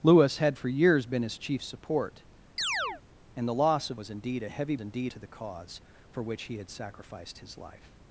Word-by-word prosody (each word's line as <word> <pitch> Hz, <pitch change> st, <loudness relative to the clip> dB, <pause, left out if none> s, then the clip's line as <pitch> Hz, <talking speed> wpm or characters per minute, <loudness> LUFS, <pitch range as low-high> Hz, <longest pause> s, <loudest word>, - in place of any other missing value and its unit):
Lewis 160 Hz, -4 st, +9 dB
had 150 Hz, -4 st, +3 dB
for 125 Hz, -, -3 dB
years 145 Hz, 0 st, +6 dB
been 125 Hz, 0 st, -1 dB
his 110 Hz, -, -5 dB
chief 135 Hz, -3 st, -3 dB
support, -, -, -4 dB, 1.1 s
and 120 Hz, -1 st, -3 dB
the 120 Hz, -, -1 dB
loss 150 Hz, +2 st, +3 dB
of 130 Hz, -4 st, -8 dB
was 105 Hz, -2 st, -12 dB
indeed 125 Hz, +4 st, -5 dB
a 105 Hz, -, -7 dB
heavy 145 Hz, +1 st, -3 dB
indeed 120 Hz, +4 st, -5 dB
to 120 Hz, -, -8 dB
the 100 Hz, -, -16 dB
cause -, -, -12 dB, 0.3 s
for 125 Hz, -, -6 dB
which 110 Hz, -1 st, -6 dB
he 120 Hz, -, -8 dB
had 100 Hz, -4 st, -12 dB
sacrificed -, -, -12 dB
his -, -, -15 dB
life. -, -, -18 dB
125 Hz, 200 wpm, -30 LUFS, 110-145 Hz, 1.1 s, Lewis